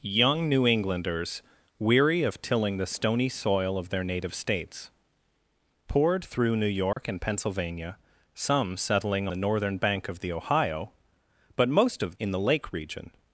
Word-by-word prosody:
Young 130 +10 +4
New 135 -3 +4
Englanders, 90 -7 0 0.3
weary 140 +10 +5
of - - -2
tilling 105 -6 0
the 95 -1 -3
stony 115 +6 0
soil 95 -6 0
of 90 -1 -6
their 95 -1 -2
native 90 -1 -4
states, - - -4 1.0
poured 170 +6 +2
through 115 -2 0
New 105 -2 +1
York 95 +1 -2
and 90 -2 -5
Pennsylvania, 90 -4 -4 0.4
some 130 -10 0
settling 100 -1 0
the 90 - -5
northern 100 0 0
bank 100 0 0
of 90 -3 -8
the 90 -2 -5
Ohio 80 -1 -1 0.6
but 125 0 +4
most 220 - +3
of 85 0 -6
in 105 -3 -3
the 95 - -2
Lake 145 +9 +1
region. 75 -2 -9
100 Hz, 155 wpm, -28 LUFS, 95-120 Hz, 1.0 s, weary